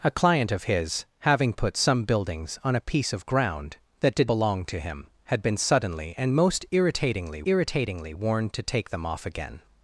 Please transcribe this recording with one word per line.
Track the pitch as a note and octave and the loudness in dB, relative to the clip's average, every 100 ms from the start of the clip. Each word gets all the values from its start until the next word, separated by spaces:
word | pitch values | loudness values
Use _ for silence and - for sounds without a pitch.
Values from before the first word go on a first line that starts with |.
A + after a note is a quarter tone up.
A | D#3 | 0
client | - F3+ E3 A2 | 4 4 4 2
of | G2 | 0
his, | - F#2 D#2+ - - _ | 0 0 0 -6 -8 _
having | D3+ C#3 C3 | 2 4 2
put | - G#2 - | 2 -2 2
some | - B2+ | 2 2
buildings | G#2 A2 F2+ D#2+ D#2+ - | 2 0 0 -6 -8 -6
on | C3+ | -2
a | B2 | -2
piece | - D3 - | 0 -2 -2
of | G2 - | -6 -2
ground | C3 A#2 D2+ D2 - _ _ | 0 0 -4 -10 -14 _ _
that | C#3 | 0
did | - | 2
belong | B2 A2+ A2 F#2+ F2 | 2 4 2 0 -4
to | F2+ | -6
him, | D#2+ C#2+ C#2+ _ | -6 -10 -14 _
had | - A#2+ | -4 0
been | A2 G#2 | 0 0
suddenly | - C3+ A2 D#2+ D#2+ - | 4 4 2 -4 -8 -4
and | C3 | 0
most | C#3 F#3 - - | 4 4 2 -2
irritatingly | F#3 F3+ - C#3 G#2 E2+ D#2 | 2 2 2 0 0 -4 -4
irritatingly | D2+ F#3+ E3+ D3+ A2 F2+ D#2 | 0 0 0 0 -2 -4 -8
warned | D#2+ A2 A2 A2 | -4 0 0 0
to | - | -4
take | - A#2+ - | -2 -2 -2
them | F2+ E2 | -6 -4
off | D#2+ | -4
again. | - D#2+ C2+ A1+ _ _ | -6 -8 -10 -12 _ _